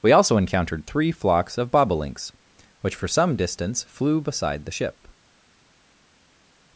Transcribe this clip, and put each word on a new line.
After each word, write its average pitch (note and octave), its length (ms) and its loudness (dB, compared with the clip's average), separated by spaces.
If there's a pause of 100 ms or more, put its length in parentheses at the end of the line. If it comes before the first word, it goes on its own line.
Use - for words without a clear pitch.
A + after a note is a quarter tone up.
We A2 100 6
also D#3+ 260 6
encountered F2 500 0
three D#3 240 0
flocks F2+ 460 0
of B2 140 -4
Bobolinks, F2 600 0 (500)
which - 140 -4
for - 120 -6
some D#3+ 280 0
distance F#2 480 -4
flew D3+ 360 -2
beside D#2+ 460 -4
the - 60 -8
ship. - 380 -8 (1700)